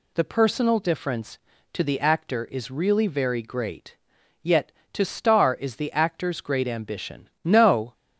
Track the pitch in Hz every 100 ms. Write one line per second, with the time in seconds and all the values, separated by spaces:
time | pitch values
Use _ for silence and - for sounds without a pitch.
0 | _ - 156 - 220 - 233 226 185 156
1 | - 120 - - _ _ _ - 131 139
2 | 151 160 - 120 117 131 120 131 190 208
3 | 214 143 131 123 110 123 107 80 - _
4 | _ _ _ _ 165 160 - _ _ -
5 | 196 - 226 220 143 127 135 - - 151
6 | 165 - 180 170 - 135 123 117 107 101
7 | - 117 - _ 160 220 220 120 117 _
8 | _